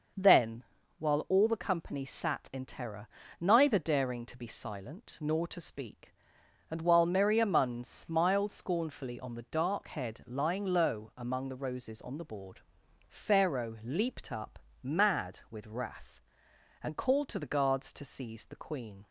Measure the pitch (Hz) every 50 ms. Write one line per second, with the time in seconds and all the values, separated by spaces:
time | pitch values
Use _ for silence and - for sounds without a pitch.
0 | _ _ _ 196 185 202 170 135 117 113 113 117 - _ _ _ _ _ _ _
1 | 156 151 147 151 - _ 190 190 208 220 226 - - - 180 170 - - 160 139
2 | 135 - - - - 160 139 - - - - 131 131 - - - 123 113 104 101
3 | 110 - - - - - - _ 170 185 214 247 285 285 220 180 - - 151 139
4 | 135 127 123 120 117 - - 123 123 113 - - - 120 104 101 95 113 156 202
5 | _ - - - 151 151 156 160 170 - - 175 - - - - 127 107 - _
6 | - - _ _ _ _ _ _ _ _ _ _ _ _ 165 165 160 170 170 170
7 | 170 170 180 190 202 208 214 226 226 208 180 147 135 123 120 120 123 - - -
8 | - - 160 160 170 180 196 202 202 208 - - - - 180 170 165 156 - -
9 | 139 123 123 117 - - 117 117 117 _ - 160 165 185 202 - - - - 151
10 | 131 113 110 - - - 123 139 143 165 180 202 208 190 180 175 165 151 117 107
11 | 107 107 _ - 120 123 127 131 135 135 131 127 139 131 127 127 - - 110 -
12 | - 123 131 160 165 - 110 101 98 95 - - - _ _ - _ _ - _
13 | - _ - - - - 208 196 196 180 147 123 117 113 113 110 110 117 139 180
14 | 226 254 - - - - 127 110 - - - - - - - - - 127 151 180
15 | 208 208 170 127 95 90 95 - - _ 117 107 101 107 107 120 123 - - -
16 | - - - - _ _ _ _ _ _ _ _ _ _ _ _ - 123 151 -
17 | - 254 269 285 294 - - 185 139 - - 143 139 135 135 135 - - - -
18 | 143 - - - 131 113 113 110 - - 120 - - - 156 135 117 107 98 98
19 | 101 _